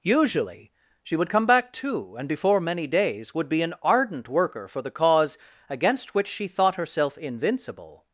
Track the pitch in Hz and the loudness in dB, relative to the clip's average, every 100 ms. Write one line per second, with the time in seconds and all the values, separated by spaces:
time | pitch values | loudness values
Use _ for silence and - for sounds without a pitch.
0 | 170 277 302 156 101 90 104 _ _ _ | 2 2 4 0 -2 -8 -20 _ _ _
1 | - 165 170 214 220 247 247 - 277 202 | -4 -2 2 2 4 2 2 -6 -4 -6
2 | 95 110 139 151 190 202 170 175 147 165 | -8 -10 -6 0 2 2 0 -4 -2 0
3 | 190 104 113 160 147 156 165 170 160 233 | 0 -4 -6 -4 -2 0 -2 -2 2 2
4 | 247 147 117 143 180 113 95 127 127 - | 2 -6 -2 0 0 -4 -10 -8 -8 2
5 | 165 160 151 - - _ _ 131 180 262 | 4 6 4 -2 -12 _ _ 0 0 0
6 | - 202 202 - 196 - 190 180 165 - | -2 -2 -2 -6 -6 2 2 2 -4 0
7 | 147 - 147 117 160 254 - 95 80 76 | 0 -2 -8 -2 -2 -2 -6 -12 -16 -20
8 | _ | _